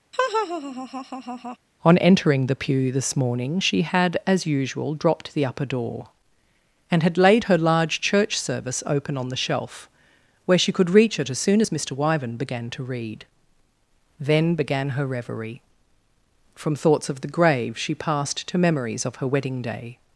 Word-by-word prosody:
On 165 +2 +8
entering 160 -8 +5
the 135 +1 0
pew 130 -1 -1
this 135 -1 -1
morning 125 +5 -2
she 190 -1 +2
had 180 +1 +1
as 190 -2 +2
usual 140 0 -3
dropped 160 +1 -1
the 145 -3 0
upper 135 +3 -5
door, 120 -3 -6 0.8
and 170 -2 +3
had 180 0 +1
laid 200 +5 +7
her 180 -3 +4
large 165 0 +1
church 205 +1 +2
service 125 -1 -4
open 145 0 -3
on 125 -1 -6
the 130 - -7
shelf, - - -4 0.6
where 180 0 +4
she 195 +2 +2
could 190 -3 +2
reach 215 -2 +6
it 140 - -3
as 130 - -4
soon 200 +2 +3
as 215 -3 +1
Mister 150 -2 -4
Wyvern 145 -4 -1
began 120 -2 -7
to 135 - -8
read. 120 -4 -9 0.9
Then 155 +3 +2
began 140 -2 -2
her 140 +2 -3
reverie. 120 -3 -8 0.9
From 155 -2 -3
thoughts 150 +2 +2
of 140 -4 -7
the - - -7
grave 140 -8 +1
she 160 - -3
passed 145 -2 -3
to - - -4
memories 145 - 0
of 130 - -6
her 135 - -4
wedding 135 -1 -2
day. 120 +1 -10
145 Hz, 165 wpm, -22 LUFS, 130-170 Hz, 0.9 s, On